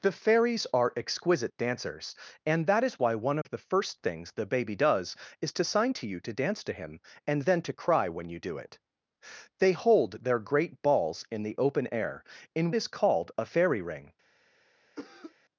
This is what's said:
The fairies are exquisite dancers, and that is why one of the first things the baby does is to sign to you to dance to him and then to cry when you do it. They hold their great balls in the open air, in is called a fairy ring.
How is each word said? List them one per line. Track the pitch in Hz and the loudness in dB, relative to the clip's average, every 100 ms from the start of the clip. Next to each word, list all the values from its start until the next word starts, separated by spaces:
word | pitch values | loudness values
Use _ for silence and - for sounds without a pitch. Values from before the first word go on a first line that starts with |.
The | 196 | 0
fairies | - 220 226 240 233 - | 0 2 4 4 0 0
are | 123 120 - | 2 2 0
exquisite | - - 170 170 117 - | -6 -4 0 2 0 -2
dancers, | 120 123 82 78 - - - - | -4 -2 -6 -8 -14 -16 -20 -8
and | - 160 | -2 0
that | 156 208 | 4 2
is | 254 - | 2 0
why | 120 | 0
one | 113 120 151 | 2 0 -2
of | - | -4
the | 117 | -10
first | _ 190 214 - | _ 0 0 -4
things | 101 82 85 | -6 -4 -10
the | - 101 | -8 -2
baby | 127 107 | -2 -2
does | 101 147 104 90 - - - | 2 2 2 -2 -12 -18 -8
is | 160 | -6
to | - | -2
sign | 170 208 247 | 0 2 0
to | 262 110 | -2 -6
you | 90 | -8
to | - | -6
dance | 110 143 214 | -4 -4 -4
to | - | -8
him | 104 78 80 - - - | -8 -10 -14 -20 -10 -2
and | 147 | 0
then | 139 175 | 2 2
to | 165 | 0
cry | - - 156 95 | -4 2 2 2
when | 85 85 | -4 -8
you | 85 | -8
do | 95 73 | -8 -8
it. | - - _ _ _ _ - - - _ | -10 -20 _ _ _ _ -20 -20 -20 _
They | 190 | 2
hold | 165 233 208 107 104 | 4 4 6 4 -2
their | 123 120 | -2 -2
great | 104 143 170 - | 2 0 0 -2
balls | 143 127 80 82 - | 2 4 2 -4 -8
in | 110 | -6
the | 107 - | -4 0
open | 139 143 123 | 2 2 -2
air, | 117 87 69 - - - | -2 -4 -6 -16 -20 -8
in | 160 165 | -2 0
is | 220 - | 0 -4
called | - 202 95 87 - | 0 2 2 0 -6
a | 113 | -2
fairy | 170 180 113 | 2 2 2
ring. | 85 76 - _ _ _ _ _ _ _ _ - - - 330 _ _ | -4 -10 -14 _ _ _ _ _ _ _ _ -18 -18 -20 -20 _ _